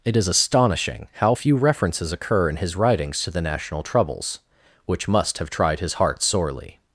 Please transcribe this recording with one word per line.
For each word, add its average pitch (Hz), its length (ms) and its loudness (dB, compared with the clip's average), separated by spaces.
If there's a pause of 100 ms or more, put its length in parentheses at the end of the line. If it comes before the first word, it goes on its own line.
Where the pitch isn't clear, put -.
It 113 120 0
is 107 120 4
astonishing - 840 2
how 110 220 2
few 143 240 2
references 101 560 0
occur 87 380 0
in 76 60 -4
his 85 200 -4
writings 90 460 0
to - 80 -6
the 87 100 -2
national 78 420 -4
troubles, - 580 -2 (440)
which - 240 -2
must 101 300 0
have 80 100 -6
tried 80 320 0
his 85 140 -4
heart 82 280 0
sorely. 71 580 -4 (140)